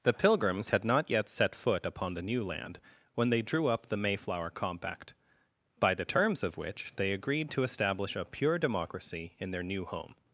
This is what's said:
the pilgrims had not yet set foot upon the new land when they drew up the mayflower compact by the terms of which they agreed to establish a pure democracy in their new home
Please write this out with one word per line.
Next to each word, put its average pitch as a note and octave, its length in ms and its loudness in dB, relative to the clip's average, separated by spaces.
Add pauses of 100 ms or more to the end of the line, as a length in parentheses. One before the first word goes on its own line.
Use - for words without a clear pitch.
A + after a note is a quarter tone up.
the A#2+ 100 6
pilgrims A#2 560 4
had G#2 140 2
not B2+ 280 2
yet A2 180 0
set - 240 2
foot G2+ 320 0
upon F2+ 300 -4
the F2 80 -6
new A2+ 200 -2
land D#2+ 360 -6 (340)
when A#2+ 160 2
they A#2 140 4
drew D#3+ 240 0
up A#2 200 0
the G#2 140 -2
mayflower F#2+ 480 -2
compact F2 640 -6 (640)
by F#2+ 160 6
the F2 120 -2
terms G3+ 360 2
of E2+ 140 -2
which - 400 -8
they G2 160 2
agreed D3 380 -2
to C3 140 0
establish G2 520 0
a F#2 80 -2
pure D#3+ 340 0
democracy F2+ 800 -2
in F#2+ 120 -4
their F2+ 140 -2
new F#2+ 200 -2
home E2 320 -8 (180)